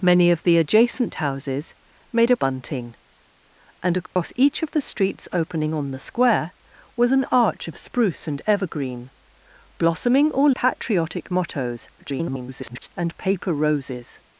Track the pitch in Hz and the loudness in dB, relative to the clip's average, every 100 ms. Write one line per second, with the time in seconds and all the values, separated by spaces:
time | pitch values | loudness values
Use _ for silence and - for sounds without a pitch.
0 | 180 180 175 170 180 170 156 214 240 - | 4 6 4 4 4 4 4 4 4 2
1 | 214 - 147 135 135 135 156 - _ _ | -4 -2 -4 -2 -4 -4 -6 -16 _ _
2 | _ 233 233 247 135 131 - 135 120 - | _ 0 2 2 0 -2 -6 -6 -6 -14
3 | _ _ _ _ _ _ _ _ 180 175 | _ _ _ _ _ _ _ _ -2 -2
4 | - - - - 277 - 302 311 - - | -2 -4 -4 2 2 2 -2 -2 -4 -2
5 | 196 180 - 180 160 160 151 156 139 131 | -2 -2 -4 -2 -2 -2 -2 -2 -4 -6
6 | - - 247 160 160 _ _ - - - | -8 0 2 2 -2 _ _ -20 -14 -2
7 | 240 262 - 254 214 - - - - - | 2 2 2 2 2 0 -10 -10 -6 0
8 | 220 - - 143 - 202 180 151 131 123 | 0 0 -6 -4 0 0 0 -4 -4 -6
9 | 127 _ _ _ _ - _ _ 165 165 | -12 _ _ _ _ -20 _ _ 0 2
10 | 247 262 302 269 285 254 254 - - 190 | 2 4 4 4 2 4 0 -2 -2 0
11 | 165 185 - 180 175 151 123 120 - _ | 0 -6 -2 -2 -2 -4 -4 -6 -10 _
12 | - 135 131 131 123 135 131 120 - - | -6 -4 -2 -4 -8 -10 -10 -10 -10 -4
13 | 170 - 190 196 202 147 151 147 - 123 | -6 -2 -4 -2 -2 0 0 0 -2 -10
14 | 120 - _ | -10 -20 _